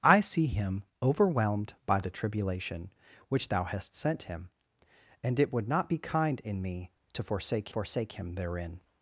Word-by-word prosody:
I 195 Hz, -, +11 dB
see 165 Hz, -6 st, +5 dB
him 100 Hz, -4 st, -2 dB, 0.2 s
overwhelmed 120 Hz, -, +3 dB
by 95 Hz, 0 st, +4 dB
the 95 Hz, -, -4 dB
tribulation, 95 Hz, -3 st, -3 dB, 0.4 s
which -, -, +1 dB
Thou 90 Hz, -, +1 dB
hast 95 Hz, +1 st, -4 dB
sent 155 Hz, +2 st, +1 dB
him, 90 Hz, +1 st, -10 dB, 0.7 s
and 125 Hz, +2 st, 0 dB
it 145 Hz, -, +4 dB
would 120 Hz, -3 st, -1 dB
not 185 Hz, +4 st, +1 dB
be 165 Hz, -, +2 dB
kind 155 Hz, -3 st, 0 dB
in 100 Hz, -3 st, -5 dB
me 90 Hz, -1 st, -7 dB, 0.2 s
to -, -, -2 dB
forsake 105 Hz, -3 st, -1 dB
forsake 110 Hz, +1 st, -3 dB
him 90 Hz, -4 st, -8 dB
therein. 90 Hz, -1 st, -6 dB
105 Hz, 165 wpm, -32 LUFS, 90-125 Hz, 0.7 s, I